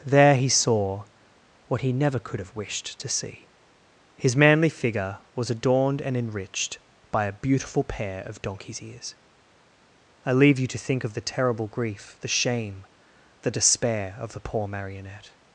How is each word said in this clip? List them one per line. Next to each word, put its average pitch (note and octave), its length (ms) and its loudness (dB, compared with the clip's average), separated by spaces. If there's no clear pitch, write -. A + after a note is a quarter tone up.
There C#3+ 300 8
he B2+ 140 2
saw G#2 560 0
what B2 160 -2
he C3 100 0
never C3 280 0
could - 200 -8
have F#2 160 -12
wished - 440 -8
to - 100 -10
see. - 420 -8
His B2 200 2
manly D3+ 340 6
figure G2+ 500 -2
was B2 160 -4
adorned C3 520 2
and C3 160 -4
enriched G#2+ 600 -6
by G#2+ 140 2
a G2+ 60 -4
beautiful C3+ 520 0
pair F#2+ 400 -6
of A2 180 -12
donkey's G#2 400 -10
ears. A2+ 340 -14
I C3 80 2
leave C3+ 260 6
you B2+ 80 0
to - 100 -8
think C3 260 -2
of A2 100 -6
the A2 80 -6
terrible A#2 460 -2
grief, A2 520 -8
the C3 80 -10
shame, A2 580 -2
the B2 100 0
despair G#2+ 680 0
of A2+ 140 -10
the G#2+ 60 -10
poor G#2 280 -4
Marionette. G2 680 -10